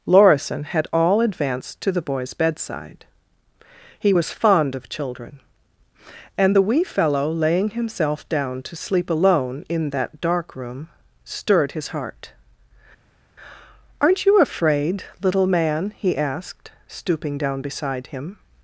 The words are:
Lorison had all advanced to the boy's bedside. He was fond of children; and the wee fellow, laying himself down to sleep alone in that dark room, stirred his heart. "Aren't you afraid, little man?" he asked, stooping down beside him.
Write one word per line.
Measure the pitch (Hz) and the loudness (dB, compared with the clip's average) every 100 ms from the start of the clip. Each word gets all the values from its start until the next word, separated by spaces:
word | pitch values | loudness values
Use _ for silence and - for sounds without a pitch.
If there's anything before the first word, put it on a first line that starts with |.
| - | 6
Lorison | 185 202 143 - 147 | 8 8 6 0 -8
had | 147 165 151 | -4 -4 0
all | 165 165 208 | 0 2 2
advanced | 233 180 139 127 - - | 0 -2 -2 -2 -8 -6
to | - | -2
the | 180 | -2
boy's | - 135 127 | -2 -6 -6
bedside. | - 165 156 - 73 76 - - _ _ _ _ _ - - - _ | -2 -2 -2 -10 -10 -12 -18 -20 _ _ _ _ _ -20 -20 -20 _
He | 202 | 2
was | 185 160 | 2 0
fond | - 220 180 143 127 | 0 4 4 2 -4
of | - | -10
children; | - 135 127 120 139 _ _ _ _ _ _ - - - - | -8 -6 -8 -12 -16 _ _ _ _ _ _ -20 -20 -12 0
and | 196 | 4
the | 196 | 4
wee | 190 277 | 2 0
fellow, | 359 - 160 139 147 | 0 0 2 2 0
laying | 165 156 175 208 | 0 0 2 -2
himself | 226 226 - 147 151 - | -4 -6 -2 -2 -2 -4
down | 151 135 127 | -2 -2 -6
to | - | -10
sleep | 160 - 185 175 | -14 -2 -2 0
alone | 160 190 165 127 135 - | 2 4 4 0 -6 -4
in | 165 151 | -2 -2
that | 139 123 - | -2 -4 -4
dark | 170 175 170 | -2 -2 -4
room, | 131 123 127 160 _ _ _ | -10 -10 -10 -12 _ _ _
stirred | - - - 190 139 | -16 -10 2 2 2
his | 160 - | -4 -6
heart. | 156 120 - - _ _ _ _ _ - - _ _ _ - - - - - _ _ | -6 -8 -10 -20 _ _ _ _ _ -20 -20 _ _ _ -20 -20 -20 -20 -20 _ _
"Aren't | 302 381 | 2 4
you | 392 415 | 4 4
afraid, | 285 - 160 147 147 190 - - | 2 2 0 2 0 -4 -10 -2
little | 190 190 190 | 0 2 2
man?" | 180 160 151 202 - | 2 2 0 -4 -4
he | 190 147 | -2 0
asked, | 147 135 - - - _ _ | -2 -4 -10 -18 -20 _ _
stooping | - - 156 151 143 | -10 -4 -2 -2 -2
down | 139 135 | -2 -2
beside | 139 - 143 131 127 | -6 -6 -4 -6 -6
him. | 131 156 208 _ _ | -10 -10 -12 _ _